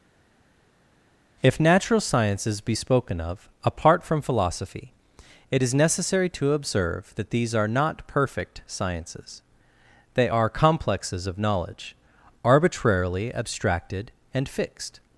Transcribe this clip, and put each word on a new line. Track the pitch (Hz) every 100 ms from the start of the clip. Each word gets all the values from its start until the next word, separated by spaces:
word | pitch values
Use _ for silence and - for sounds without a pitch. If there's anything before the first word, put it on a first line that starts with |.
| _ _ _ _ _ _ _ _ _ _ _ _ _ _
If | 131 -
natural | 156 185 - 220
sciences | - 131 107 98 113 104
be | -
spoken | 110 - 127 - 87
of, | 82 92 - _
apart | - - 156 175
from | - 156
philosophy, | - 120 90 - - - - _ _ - - - _
it | 135
is | 127
necessary | 135 160 - 170 190 180
to | - 143
observe | 147 139 104 85 90 - -
that | 101
these | 120 117
are | 113 107
not | 123 156 - -
perfect | 147 135 - 85 - -
sciences: | - 95 87 82 - - - _ _ _ _ _ _ _
they | - 120
are | 117 110
complexes | - 156 160 - 95 - 95 95
of | 90
knowledge, | 107 98 82 - - - _ _ - _
arbitrarily | 117 143 139 - 120 92 90 92 113
abstracted | 120 113 - 104 85 - 95 107 _ _
and | - 139
fixed. | - - - - - _